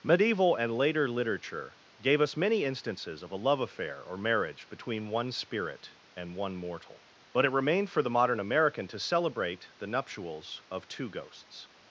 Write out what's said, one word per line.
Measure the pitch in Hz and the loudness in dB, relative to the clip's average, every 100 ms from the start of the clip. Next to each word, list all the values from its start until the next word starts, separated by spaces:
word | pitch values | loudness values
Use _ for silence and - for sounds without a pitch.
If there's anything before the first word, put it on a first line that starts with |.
Medieval | 117 170 220 202 185 | 4 6 6 6 4
and | 113 117 | 4 2
later | 117 143 156 131 | 2 2 4 0
literature | 120 113 98 - 80 67 - - - | 2 0 0 -4 -8 -10 -16 -20 -4
gave | 120 143 | 2 4
us | 147 | 2
many | 151 196 220 | 2 2 2
instances | 139 131 120 95 90 78 | 2 -2 -6 -6 -8 -10
of | 87 | -8
a | |
love | 95 120 143 | -2 2 2
affair | 120 - 82 69 | 0 -4 -6 -6
or | 85 92 | -8 -4
marriage | 107 113 82 73 - | 2 2 0 -6 -14
between | - - 110 107 | -12 -6 -4 -2
one | 110 123 | -2 -2
spirit | - - 110 85 69 - - - 92 | -6 -6 -4 -4 -8 -16 -20 -16 -12
and | 87 | -8
one | 90 98 | -4 -4
mortal, | 92 87 85 - - - - - | -4 -6 -8 -12 -20 -20 -20 -2
but | 123 | 2
it | 135 | 4
remained | 135 135 180 202 | 4 4 2 2
for | 165 | 0
the | 127 | 2
modern | 120 123 113 | 4 4 2
American | 98 139 151 - 95 | 2 4 4 2 -8
to | 104 | -6
celebrate | - 170 170 120 90 92 - - | 0 0 0 0 -2 -2 -12 -12
the | |
nuptials | 101 123 135 - 87 78 78 - - | -4 -4 -4 -8 -8 -8 -10 -14 -8
of | 92 - | -8 -8
two | - 123 | -8 -6
ghosts. | 82 69 - - - - - - | -8 -12 -18 -18 -18 -18 -20 -20